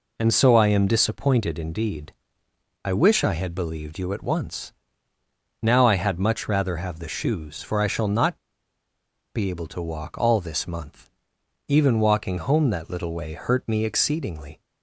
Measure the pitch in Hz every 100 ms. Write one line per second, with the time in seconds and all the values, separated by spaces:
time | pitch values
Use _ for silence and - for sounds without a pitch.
0 | _ - 113 - 135 117 107 104 98 113
1 | - - 139 127 110 80 80 82 113 78
2 | 76 _ _ _ _ _ _ _ 95 95
3 | 180 220 120 82 92 87 82 80 76 80
4 | 92 98 - 170 92 - - _ _ _
5 | _ _ _ _ _ _ 110 127 123 95
6 | 98 87 98 110 - 98 92 85 92 82
7 | 85 - 139 95 78 - - 107 104 -
8 | 104 104 156 - _ _ _ _ _ _
9 | _ _ _ - 98 85 82 - 82 80
10 | 76 - 117 110 85 78 - 85 73 -
11 | - _ _ _ _ _ - 143 143 113
12 | 107 107 - 90 80 151 147 87 80 90
13 | 85 82 78 76 - 123 - 110 110 -
14 | - 156 123 80 73 - _ _